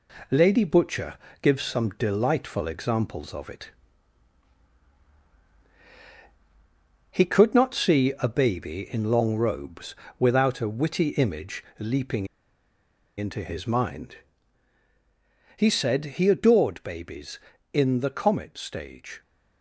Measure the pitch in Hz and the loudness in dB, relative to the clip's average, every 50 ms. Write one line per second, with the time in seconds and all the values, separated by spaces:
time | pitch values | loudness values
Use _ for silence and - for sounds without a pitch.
0 | _ _ - - - _ 135 139 170 190 202 240 208 151 - 175 165 - - - | _ _ -20 -20 -6 _ 4 6 6 6 6 4 2 4 4 4 4 4 -6 -8
1 | 87 73 - - - - - _ - 147 139 123 - - - 123 117 107 - _ | -8 -10 -12 -16 -20 -20 -20 _ 2 2 2 2 -2 -4 -2 -2 -2 -2 -2 _
2 | 117 107 98 104 117 131 160 151 - - - 98 76 82 80 - - 120 117 110 | -2 -2 0 0 0 0 0 -2 -4 -6 -6 -6 -6 -6 -8 -6 -4 -2 0 0
3 | 107 - - 80 73 - - 73 71 - - - - - _ _ _ _ _ _ | -2 -2 -6 -12 -12 -10 -10 -10 -10 -12 -14 -16 -18 -20 _ _ _ _ _ _
4 | _ _ _ _ _ _ _ _ _ _ _ _ _ _ _ _ _ _ _ _ | _ _ _ _ _ _ _ _ _ _ _ _ _ _ _ _ _ _ _ _
5 | _ _ _ _ _ _ _ _ _ _ _ _ _ _ _ _ - - - - | _ _ _ _ _ _ _ _ _ _ _ _ _ _ _ _ -20 -20 -20 -20
6 | - - - - - _ _ _ _ _ _ _ _ _ _ _ _ _ _ _ | -20 -20 -20 -20 -20 _ _ _ _ _ _ _ _ _ _ _ _ _ _ _
7 | _ _ - - 180 180 - - 214 233 - 240 262 254 - - - - 160 139 | _ _ 0 0 0 4 6 6 6 6 6 2 2 2 -2 -4 2 2 4 4
8 | 127 135 135 - - 120 - - 135 120 92 85 - 78 78 92 - - - 113 | 4 2 0 -2 -4 -2 0 2 2 2 0 -2 -8 -8 -8 -8 -8 -6 -4 -4
9 | 107 107 117 117 117 110 110 107 117 110 78 69 71 67 82 - - - - - | 0 2 2 2 2 2 0 0 0 -2 -2 -4 -8 -12 -14 -16 -16 -18 -18 -18
10 | - - - _ 123 123 120 131 135 135 123 - 120 104 107 117 147 156 - - | -20 -20 -4 _ 2 4 4 4 2 0 0 -2 -6 -6 -2 -2 -4 -4 0 -2
11 | 165 151 - - 135 104 76 76 85 95 - - - - _ - 107 110 127 139 | -2 0 2 2 0 0 0 -6 -10 -12 -14 -14 -16 -18 _ -8 -4 -2 -2 -2
12 | 131 135 - 107 98 98 _ _ _ _ _ _ _ _ _ _ _ _ _ _ | -2 -2 -4 -4 -4 -6 _ _ _ _ _ _ _ _ _ _ _ _ _ _
13 | _ _ _ 104 104 101 - 110 85 - 85 - - 113 113 123 120 82 71 76 | _ _ _ -8 -6 -6 -6 -8 -8 -6 -8 -6 -4 -2 -2 0 -2 -2 -6 -10
14 | - - - - _ _ _ _ _ _ _ _ _ _ _ _ _ _ _ _ | -14 -14 -16 -20 _ _ _ _ _ _ _ _ _ _ _ _ _ _ _ _
15 | _ _ _ _ _ _ _ _ _ _ _ - 208 220 208 - - 123 123 147 | _ _ _ _ _ _ _ _ _ _ _ 2 2 2 2 0 0 0 0 0
16 | 147 147 135 - 175 202 190 - - 226 240 208 156 104 87 - _ 98 87 85 | -2 -6 -4 0 2 2 2 4 6 6 6 6 4 2 -2 -8 _ -10 -10 -10
17 | 85 - 80 73 73 - - - _ - _ _ _ _ - 147 139 131 127 123 | -10 -12 -12 -14 -14 -14 -18 -18 _ -20 _ _ _ _ 0 2 2 2 2 0
18 | 123 135 - - - 208 214 117 78 - _ - - - - 92 73 67 65 65 | -2 -4 -6 0 0 0 0 0 -6 -10 _ -16 -14 -12 -10 -12 -12 -12 -16 -18
19 | - - - - _ _ _ _ _ _ _ _ | -18 -18 -18 -18 _ _ _ _ _ _ _ _